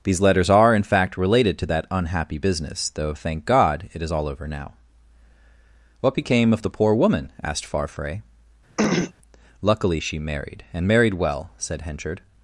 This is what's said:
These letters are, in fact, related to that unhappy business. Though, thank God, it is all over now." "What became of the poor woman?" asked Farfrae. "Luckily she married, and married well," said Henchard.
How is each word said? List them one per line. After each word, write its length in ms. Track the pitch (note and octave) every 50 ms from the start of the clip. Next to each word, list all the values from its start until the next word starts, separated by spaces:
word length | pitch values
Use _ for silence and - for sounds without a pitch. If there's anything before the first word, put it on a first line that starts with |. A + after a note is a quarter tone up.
| _
These 180 | G2 F#2+ E2+
letters 280 | G2 G2 F#2 F#2 F2 F2+
are, 240 | G2 G#2 A2+ A#2 A2+
in 80 | G#2 G2+
fact, 340 | - G#2+ F#2+ F#2 F2+ -
related 400 | F#2 F#2 F#2 A2 B2 B2+ G2 E2 -
to 60 | F#2+
that 180 | D#2+ E2 D#2+ - _
unhappy 480 | F#2 F#2 F2 D#2+ F#2 E2 D#2 - D#2
business. 520 | D2 C#2+ G2 F2+ E2 D2+ C#2 - - - -
Though, 240 | _ - D2+ D2+ D2+
thank 320 | - - E2+ D#2+ D#2+ -
God, 440 | - B2 C3+ A2 D#2+ D2 D2+ - - -
it 80 | E2+
is 120 | E2 D#2+ E2+
all 160 | D#2 D2+ D2
over 180 | D2 - D2
now." 280 | D2+ D2+ C#2+ C#2+ - - _ _ _ _ _ _ _ _ _ - _ _ _ _ _ _ _ _ _ _ _ _ _ _ _
"What 160 | - C3+ -
became 380 | - - - C3 A#2+ A#2 A2+ A2
of 80 | G#2+
the 160 | - F#2 -
poor 180 | - A2 G#2+ G#2+
woman?" 380 | A#2 E3 A3 F3+ E2 C2+ - _ - -
asked 220 | - D#2 - -
Farfrae. 580 | - - D2+ D2 C#2+ - - D2 D2 D#2 G#2+ - - _ _ _ _ _ _ _ _ _ - G#3+ G#3 F3+ F3+ E3+ - _ _ _ _ - _ _ _ _ _
"Luckily 380 | - G2+ G#2+ - - F#2 E2+ D#2
she 180 | - - -
married, 460 | D#2 D2+ D#2 D2+ C#2+ - - - - - - -
and 140 | F2 F2
married 280 | F#2+ A2 A#2 A#2 A2 F#2+
well," 360 | F2 F2 D#2 D2 C2+ - - -
said 240 | - - - E2+ D2
Henchard. 400 | D2+ D#2+ D2 D2 - D#2+ F2 G2 _ _ _ _